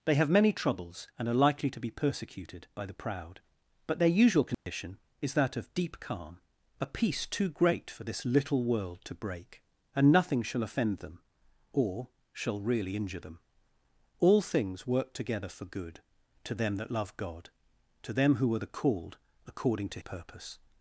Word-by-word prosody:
They 155 - +4
have 155 +1 +4
many 205 +4 +7
troubles, 90 - -3
and 115 - -3
are 120 +3 +4
likely 145 0 +4
to 135 - -11
be 120 -3 -5
persecuted 145 +2 -5
by - - -7
the - - -11
proud, 90 -2 -8 0.5
but 160 - -2
their 170 +4 +6
usual 205 - +8
condition 95 -5 -7 0.2
is 140 -1 -3
that 135 -3 +3
of 115 - -7
deep 175 -3 -3
calm, 85 -1 -9 0.4
a - - -2
peace - - -1
too 200 -2 0
great 170 +2 +2
for - - -12
this - - -6
little 140 +1 +3
world 100 -7 -2
to - - -9
break. 90 -5 -9 0.3
''''And 140 +1 +7
nothing 155 -6 +5
shall 115 +2 -2
offend 110 -3 -1
them,'''' 85 +2 -19
or,' 125 -2 0 0.3
shall 105 -4 -4
really 105 -3 -1
injure 95 -4 -4
them.'' 80 0 -15 0.8
All 200 +4 +8
things 95 - -2
work 130 +1 0
together 115 -4 -4
for 100 - -12
good 90 -3 -10 0.4
to - - -5
them 105 -3 -1
that 110 +4 -7
love 105 -5 -4
God, 85 -5 -9 0.5
to - - -7
them 140 +2 +5
who 130 -3 +2
are 110 - -1
the - - -9
called - - -1 0.3
according 110 -6 -2
to - - -9
purpose.' - - -12
120 Hz, 180 wpm, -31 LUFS, 95-145 Hz, 0.8 s, usual